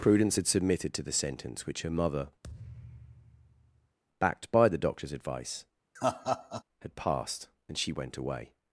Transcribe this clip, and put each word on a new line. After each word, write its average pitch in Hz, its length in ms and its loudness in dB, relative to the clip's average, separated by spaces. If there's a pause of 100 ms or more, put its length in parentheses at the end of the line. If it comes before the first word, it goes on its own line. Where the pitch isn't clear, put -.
Prudence 104 360 6
had 95 120 0
submitted 90 460 2
to 73 100 -6
the 73 80 -6
sentence 65 540 -4
which - 160 -6
her 82 80 -4
mother, 78 400 0 (1900)
backed - 320 0
by 113 160 8
the 90 100 4
doctor's 71 360 -2
advice, 64 540 -8 (1120)
had - 160 -14
passed, - 500 -2 (220)
and 78 100 -6
she 80 140 -2
went 65 240 -6
away. 65 340 -6 (220)